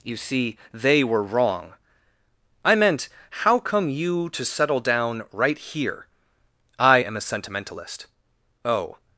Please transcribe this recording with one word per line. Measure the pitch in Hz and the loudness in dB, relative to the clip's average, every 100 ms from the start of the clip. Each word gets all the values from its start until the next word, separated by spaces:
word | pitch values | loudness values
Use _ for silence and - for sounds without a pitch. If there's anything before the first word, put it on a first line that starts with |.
You | - 117 | -8 -8
see | - 135 120 - - | -2 -2 -2 -6 -18
they | 113 131 147 | 0 4 4
were | 123 113 | 4 0
wrong." | 101 117 120 90 85 - _ _ _ _ _ _ _ _ | 2 2 2 0 -8 -20 _ _ _ _ _ _ _ _
"I | - | 2
meant, | 214 214 143 - - _ | 4 4 2 -6 -16 _
how | - 214 247 | -2 2 2
come | - 208 165 | 0 -2 -2
you | 135 175 175 170 | -2 -2 -4 -4
to | - | -4
settle | 127 - 151 135 | -4 -2 0 0
down | 120 120 117 113 107 | 0 0 0 -4 -10
right | 98 131 151 | -2 -2 -2
here?" | - 151 117 - - _ _ _ _ _ _ - | -8 -6 -6 -6 -18 _ _ _ _ _ _ 2
"I | 127 127 | 6 6
am | 98 110 | 4 -6
a | |
sentimentalist." | - 107 98 98 101 87 - - - _ _ _ _ _ | -6 -8 -6 -8 -8 -14 -14 -16 -18 _ _ _ _ _
"Oh!" | 117 113 82 - _ | -4 -2 -4 -12 _